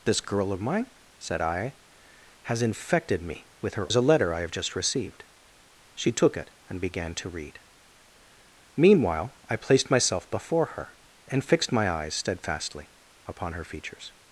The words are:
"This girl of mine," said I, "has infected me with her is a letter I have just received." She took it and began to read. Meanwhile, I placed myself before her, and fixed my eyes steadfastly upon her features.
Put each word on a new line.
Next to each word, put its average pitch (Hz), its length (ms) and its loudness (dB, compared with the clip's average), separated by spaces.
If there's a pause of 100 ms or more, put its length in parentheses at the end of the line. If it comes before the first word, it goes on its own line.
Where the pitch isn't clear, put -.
"This 107 160 2
girl 98 300 -2
of 95 100 -4
mine," 185 260 -2 (320)
said 85 220 -4
I, 90 340 -2 (680)
"has 117 180 -2
infected 120 600 0
me - 260 -10 (140)
with 104 140 -6
her 90 160 -4
is - 80 -2
a 123 60 6
letter 123 320 4
I 82 80 -2
have 82 100 -6
just - 240 -6
received." 92 500 -4 (720)
She - 160 0
took - 260 4
it - 140 -10 (180)
and 92 120 -8
began 87 340 -4
to - 140 -8
read. 78 300 -12 (1160)
Meanwhile, 131 580 6 (160)
I 117 60 0
placed - 360 4
myself 120 400 2
before 156 360 -2
her, - 280 -12 (320)
and 131 180 -2
fixed - 260 2
my 107 180 2
eyes 78 260 -4
steadfastly 78 760 -6 (380)
upon 87 260 -8
her 85 100 -8
features. - 500 -14 (180)